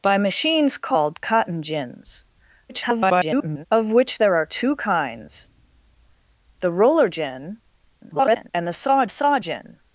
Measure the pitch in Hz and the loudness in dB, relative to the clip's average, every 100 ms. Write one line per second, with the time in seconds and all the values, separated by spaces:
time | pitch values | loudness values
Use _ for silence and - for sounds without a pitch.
0 | 196 196 202 - 311 320 285 - - 170 | 2 2 0 0 0 2 2 0 0 0
1 | 151 165 - 226 - 165 151 156 123 - | 0 -4 0 0 0 -6 -4 -6 -6 -12
2 | - - - _ _ _ - - - 233 | -12 -12 -14 _ _ _ -14 -8 -2 0
3 | 190 180 160 262 165 143 160 220 220 226 | 2 2 2 -2 -4 -8 0 0 4 2
4 | 262 - 208 170 156 - 247 285 214 175 | 2 2 2 2 0 -2 -2 -2 0 0
5 | 139 117 - - - _ _ _ _ _ | -2 -8 -10 -12 -12 _ _ _ _ _
6 | _ _ _ _ _ _ 180 170 233 330 | _ _ _ _ _ _ -4 2 4 4
7 | 226 160 147 131 156 220 _ _ _ _ | 2 0 -6 -8 -14 -16 _ _ _ _
8 | - 160 170 226 - 175 170 175 262 269 | -8 0 2 2 -2 -4 -2 -2 2 2
9 | 233 - 285 277 165 120 - - _ | 2 0 0 0 -2 -8 -12 -20 _